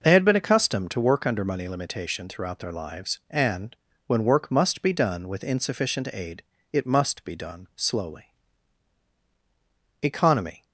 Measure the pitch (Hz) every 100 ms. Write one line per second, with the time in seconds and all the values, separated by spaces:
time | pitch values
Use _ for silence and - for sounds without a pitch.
0 | 156 185 190 202 - 220 - 104 90 123
1 | 120 139 131 107 98 92 90 90 87 107
2 | 87 - 90 - 90 90 90 82 78 82
3 | 95 - _ 151 127 92 107 - _ _
4 | - 117 110 147 - 135 180 - 190 175
5 | 110 87 92 98 - 131 - 123 131 -
6 | 127 104 85 85 _ _ _ 147 127 139
7 | 139 - - 85 82 85 92 - - 113
8 | 87 78 _ _ _ _ _ _ _ _
9 | _ _ _ _ _ _ _ _ _ _
10 | 147 - 170 135 85 - _